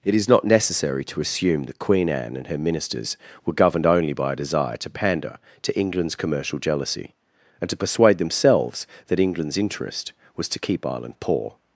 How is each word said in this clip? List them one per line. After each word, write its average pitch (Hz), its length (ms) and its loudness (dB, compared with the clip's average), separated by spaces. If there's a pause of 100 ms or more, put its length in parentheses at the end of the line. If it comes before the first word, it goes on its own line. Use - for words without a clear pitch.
It 101 120 2
is 107 120 2
not 120 160 6
necessary 87 640 2
to - 160 -6
assume 78 440 0
that - 120 -14
Queen 92 320 2
Anne 64 260 -4
and 65 120 -10
her 78 100 -4
Ministers 76 600 -4 (280)
were 87 80 0
governed 85 320 4
only 85 280 4
by 67 200 -2
a - 20 -4
desire 67 420 -2
to - 120 -10
pander 90 480 -4 (240)
to - 180 -2
England's 90 360 -2
commercial 73 420 -4
jealousy, 69 560 -4 (460)
and 92 100 -4
to - 80 -4
persuade 104 400 4
themselves 82 680 2 (200)
that 90 120 0
England's 82 380 0
interest - 560 -6 (220)
was - 140 -6
to - 100 -8
keep - 260 -2
Ireland 60 340 -6
poor. 58 380 -2 (180)